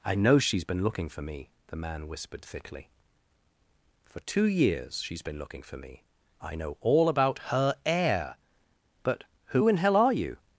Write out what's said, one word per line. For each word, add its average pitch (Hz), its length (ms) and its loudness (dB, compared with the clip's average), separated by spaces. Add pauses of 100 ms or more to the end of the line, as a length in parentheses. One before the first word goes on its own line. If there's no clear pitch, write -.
"I 98 120 -2
know 113 240 6
she's 98 240 0
been 90 200 -4
looking 85 260 -2
for - 120 -10
me," 73 280 -10 (180)
the - 80 -12
man 80 320 -8
whispered 76 360 -12
thickly. - 460 -14 (1200)
"For - 120 -12
two - 240 0
years 107 560 0
she's - 220 -8
been 76 160 -8
looking 71 240 -10
for - 160 -14
me. 65 260 -16 (380)
I 80 140 -10
know 78 260 -6
all 160 280 4
about 135 280 2 (120)
HER! 135 260 0 (100)
heir 123 500 0 (680)
But, - 200 -2 (240)
WHO - 200 4
IN 208 100 4
HELL 196 180 4
ARE 233 180 6
YOU?" 80 240 -4 (200)